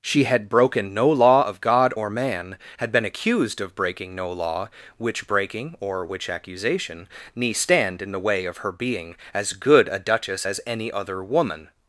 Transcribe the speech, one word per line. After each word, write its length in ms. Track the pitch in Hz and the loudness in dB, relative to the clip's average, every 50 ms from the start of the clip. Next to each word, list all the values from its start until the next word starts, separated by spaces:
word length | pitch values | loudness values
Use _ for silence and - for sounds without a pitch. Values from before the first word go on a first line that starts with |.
| - | -4
She 200 | - - 143 135 | 2 2 2 4
had 260 | - 131 117 104 101 | 4 2 0 0 2
broken 440 | - 117 123 127 - 123 101 95 98 | 4 4 4 6 4 -2 -4 -2 -2
no 120 | 104 120 | 2 2
law 400 | 151 160 127 120 123 131 135 135 | 2 6 6 8 8 8 6 4
of 140 | 104 95 95 | 2 -4 -4
God 320 | - 113 120 123 127 127 | 0 2 4 4 4 2
or 160 | - 110 107 104 | 0 -2 -4 -4
man, 480 | 104 117 131 135 104 87 87 92 101 - - - - | -4 -4 -4 -2 -4 -6 -8 -10 -14 -16 -18 -20 -8
had 140 | - 120 117 | -8 -6 0
been 140 | 120 120 110 | 0 0 0
accused 560 | 98 - - - 220 240 226 120 107 - - | 0 -8 -4 -2 0 2 2 0 -2 -2 -6
of 140 | 101 92 _ | -8 -8 _
breaking 400 | - 95 90 92 - 92 92 92 | -4 -4 -4 -4 -6 -12 -10 -8
no 160 | 92 92 87 | -6 -6 -6
law, 380 | 90 87 85 82 80 90 101 - - - - - _ _ | -4 -4 -4 -4 -4 -4 -6 -8 -12 -20 -20 -20 _ _
which 280 | 113 117 107 - - | -6 -4 -4 -6 -4
breaking 480 | - 104 101 98 95 - 87 135 160 170 _ | 0 0 0 0 0 -6 -10 -10 -10 -10 _
or 240 | 98 98 95 92 90 | -6 -4 -4 -4 -4
which 240 | 85 95 92 - - | -6 -6 -8 -6 -6
accusation 800 | 87 82 - - 90 92 101 120 175 190 - - 82 82 85 - - - - - _ | -6 -8 -8 -12 -10 -4 -2 -2 -2 -2 -4 -8 -12 -14 -14 -16 -18 -20 -20 -14 _
ne 180 | 120 123 120 | -4 -2 -2
stand 500 | 107 - - - 180 165 113 95 90 90 | 0 -2 2 2 4 4 4 0 -2 -6
in 80 | 98 98 | -8 -6
the 80 | 98 95 | -6 -2
way 260 | 92 107 101 95 92 | 0 0 0 0 -2
of 140 | 90 85 - | -6 -8 -6
her 120 | - 104 | -8 -8
being 460 | 87 - 123 127 120 92 82 85 85 - - - | -6 -4 -4 -4 -4 -4 -8 -12 -16 -18 -20 -6
as 200 | - 98 101 - | -6 -4 -4 -4
good 360 | - 98 - 131 151 135 101 - | -8 -2 4 8 8 8 8 6
a 100 | 95 95 | -2 -4
duchess 460 | 92 - 110 110 - - 95 - - | 0 0 0 0 0 -4 -6 -4 -4
as 140 | 95 101 - - | -4 -6 -4 -6
any 240 | 117 117 113 110 113 | -6 -6 -4 -6 -4
other 320 | - 101 98 98 95 95 | -6 -6 -6 -6 -8 -8
woman! 460 | 95 98 127 165 160 104 78 78 80 - _ _ _ | -6 0 0 0 0 0 -4 -8 -14 -20 _ _ _